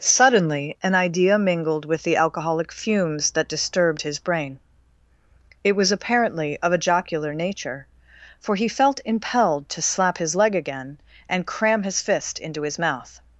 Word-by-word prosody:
Suddenly 170 - +5
an 190 0 +1
idea 185 +2 +4
mingled 165 -6 -1
with 160 0 -2
the 165 -2 +1
alcoholic 165 0 0
fumes 170 -9 0
that 160 -1 -1
disturbed 160 +1 0
his 150 -1 -4
brain. 145 -5 -4 1.0
It 200 - +3
was 200 -1 +3
apparently 205 -8 0
of 175 - +1
a 180 - +4
jocular 175 -3 -1
nature, 160 -5 -6 0.5
for 210 -2 -2
he 230 +2 0
felt 270 +5 +2
impelled 220 -9 0
to 165 - -6
slap 180 +2 +2
his 170 -1 -2
leg 210 +1 +4
again 140 -4 -6 0.3
and 180 -1 -2
cram 220 -1 +1
his 195 -1 -1
fist - - -2
into 155 -1 -8
his 150 -1 -4
mouth. 130 - -4
170 Hz, 155 wpm, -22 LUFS, 155-195 Hz, 1.0 s, Suddenly